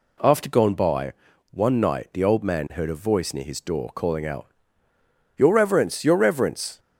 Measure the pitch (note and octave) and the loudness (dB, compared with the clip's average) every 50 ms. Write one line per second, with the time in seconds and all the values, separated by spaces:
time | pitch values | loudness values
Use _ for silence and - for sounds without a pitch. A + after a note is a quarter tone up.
0 | _ _ _ _ - C3 D3 - - C#3+ - B2+ A2 G#2 G2 F#2 G2 E2+ D2 C2 | _ _ _ _ 2 2 2 2 -2 0 2 4 4 4 2 0 0 0 0 -2
1 | C2+ C2+ - _ _ _ _ _ _ _ - F#2 G#2 B2 C3 A#2+ G#2+ E2+ C#2 B1+ | -4 -8 -10 _ _ _ _ _ _ _ -4 -2 0 0 2 2 0 0 0 -4
2 | - _ - F#2 F#2 G2+ A2 A2 G#2+ F#2+ F2 D#2+ D2 D2 - F2 D#2+ D#2 D#2+ D2+ | -8 _ -4 0 2 2 2 0 0 -2 -2 -2 -4 -6 -6 -6 -6 -6 -6 -6
3 | G2+ A2 G#2+ F#2 D#2+ - - C#2 C#2 D2+ C#2 - _ - E2+ D2 A#1+ - _ - | -2 0 0 0 0 -4 -8 -8 -8 -8 -12 -12 _ -6 -4 -4 -6 -8 _ -6
4 | - F2 D#2+ D#2 D2+ D#2 C#2+ B1+ - _ _ _ _ _ _ _ _ _ _ _ | -4 -4 -4 -4 -6 -6 -8 -8 -12 _ _ _ _ _ _ _ _ _ _ _
5 | _ _ _ _ _ _ _ - B2 D#3 G#3 A3+ G#3+ G3 G3+ E3 A2 E2+ - - | _ _ _ _ _ _ _ 4 4 4 6 4 2 4 2 2 2 0 -4 -2
6 | - C#3+ E3+ F#3+ A3 G#3 F3+ C3+ A2+ E2 - - - - - _ _ _ _ | 2 2 2 4 2 0 2 0 -2 -2 -2 -6 -12 -12 -12 _ _ _ _